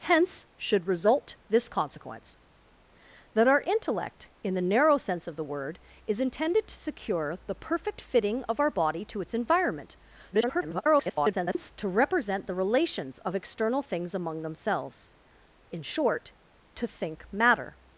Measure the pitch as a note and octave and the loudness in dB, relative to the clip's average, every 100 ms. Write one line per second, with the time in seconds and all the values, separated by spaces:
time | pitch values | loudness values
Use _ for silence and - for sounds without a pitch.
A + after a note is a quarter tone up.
0 | - E4 F#4 - - _ - G3+ E3+ F3+ | 4 4 4 0 -16 _ 0 0 2 2
1 | G3+ C#4+ - - _ A3 - - D3+ - | 4 4 0 -18 _ 2 2 -2 -2 -6
2 | B2+ A2+ - - _ _ _ _ _ - | -12 -10 -10 -10 _ _ _ _ _ -20
3 | - - - G#3+ A#3+ C#4 - A4 - F#3+ | -20 -20 -2 4 6 6 4 0 0 -2
4 | - - - _ G3+ F#3 F3+ G#3+ D#4 C#4+ | -4 -10 -18 _ -2 0 2 4 6 4
5 | - F3 F3 D#3 D3 C#3+ C#3 F3 - - | 0 -4 -6 -8 -6 -4 -6 -10 -18 -12
6 | - G#3 C4 - D#4+ G#4+ - - - - | -4 0 0 0 0 0 -2 -8 -8 -8
7 | - F3 D3 F3 - F#3+ - D#4+ G#4 - | -4 -2 -2 -4 -8 -8 -4 -4 -4 -8
8 | - A#3+ G3+ A#3+ - A3+ D4 - D#3 D#3+ | 0 2 2 -2 -4 0 0 2 0 0
9 | G#3 G#3 F3 A3+ A#3 F4 E4 D3+ - - | -8 -8 -4 -4 0 2 2 -4 -10 -18
10 | - - - G#3 A#3+ E4+ D#4 E3+ D4+ D#4 | -20 -20 -2 0 2 -2 -2 -2 2 2
11 | - - C#3+ G3 F3 - - - G3+ F#3+ | 2 0 0 0 -2 -4 -8 -6 0 2
12 | C4 F#4 G#3 G3 - F#3 F#3+ B3 E4 - | 2 2 0 -4 -2 -2 2 2 2 -2
13 | C#3 - F#3+ F#3+ - - A3 B3+ C4 F3 | -8 -6 -4 -4 -6 -2 0 0 -2 -6
14 | F3 F#3 E3 D#3+ D#3 D#3+ G#3+ E3 C#3 - | -4 -4 -4 -4 -6 -4 -2 -2 -4 -10
15 | - _ _ _ _ _ _ E3+ - - | -12 _ _ _ _ _ _ -10 -6 0
16 | C4 D#3 - _ _ _ _ - - - | 2 2 -4 _ _ _ _ -8 -8 -4
17 | E3+ D#3+ - G3 A#3 G#3 C3 - _ | -6 -6 -10 2 4 4 -2 -14 _